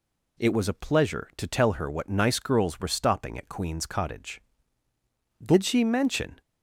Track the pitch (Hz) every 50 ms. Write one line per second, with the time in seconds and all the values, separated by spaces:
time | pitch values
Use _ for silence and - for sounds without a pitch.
0 | _ _ _ _ _ _ _ _ 113 117 101 113 95 104 - _ - - 143 156
1 | 156 - - 58 - _ _ - - 85 - - 123 113 87 69 80 71 73 80
2 | - - 98 101 104 120 123 - - - 131 117 98 87 78 - - 90 - -
3 | - 127 98 - - 60 57 62 - _ - - 92 85 80 82 - - - 107
4 | 90 73 64 50 - - - - _ _ _ _ _ _ _ _ _ _ _ _
5 | _ _ _ _ _ _ _ _ 123 110 156 190 190 - - 247 233 226 233 254
6 | 277 254 - - - - - - _ _ _ _